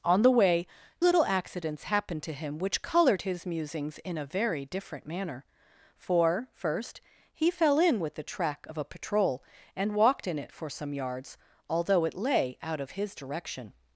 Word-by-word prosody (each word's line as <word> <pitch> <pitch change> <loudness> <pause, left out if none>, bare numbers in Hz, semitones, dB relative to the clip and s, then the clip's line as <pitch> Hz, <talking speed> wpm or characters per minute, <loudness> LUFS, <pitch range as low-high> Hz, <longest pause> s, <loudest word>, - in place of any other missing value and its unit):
On 180 +5 +5
the 255 - +9
way, 180 -8 +5 0.3
little 350 -2 +6
accidents 180 -5 -2
happened 195 -7 -1
to 160 - -5
him 150 0 -6
which 195 +4 0
colored 315 - +4
his 185 -3 -4
musings 155 -3 -5
in 175 -3 -6
a 150 - -3
very 165 -2 -1
different 160 -2 -8
manner. 160 -5 -6 0.5
For, 175 +7 +2
first, 185 +7 -4 0.3
he 330 +2 +2
fell 315 -4 +4
in 330 - +5
with 155 -4 -4
the 155 - -7
track 150 -2 -3
of 155 0 -10
a 150 - -4
patrol, 195 -11 0 0.3
and 205 +2 -1
walked 225 +2 +4
in 165 -4 -1
it 140 - -9
for 155 -3 -8
some 145 0 -6
yards, 130 -1 -6 0.3
although 170 +1 +3
it 160 - -2
lay 195 - +1
out 160 -2 -3
of 135 - -6
his 200 +1 -4
direction. 135 - -7
170 Hz, 180 wpm, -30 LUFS, 150-205 Hz, 0.5 s, the